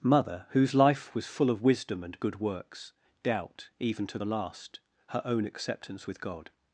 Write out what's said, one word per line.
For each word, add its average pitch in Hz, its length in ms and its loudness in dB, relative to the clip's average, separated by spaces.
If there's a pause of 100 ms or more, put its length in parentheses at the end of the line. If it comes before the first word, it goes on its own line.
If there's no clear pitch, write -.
Mother, 127 460 2
whose 135 240 2
life 139 400 4
was 110 140 -4
full 135 240 0
of 104 100 -2
wisdom 110 420 2
and 90 160 -10
good 98 200 -2
works, 98 540 -6 (280)
doubt, 107 480 -4 (100)
even 107 280 -2
to - 100 -10
the 101 120 -4
last, 107 520 -6 (280)
her - 180 -4
own 117 220 0
acceptance - 600 -10
with 98 140 -8
God. 85 320 -10 (220)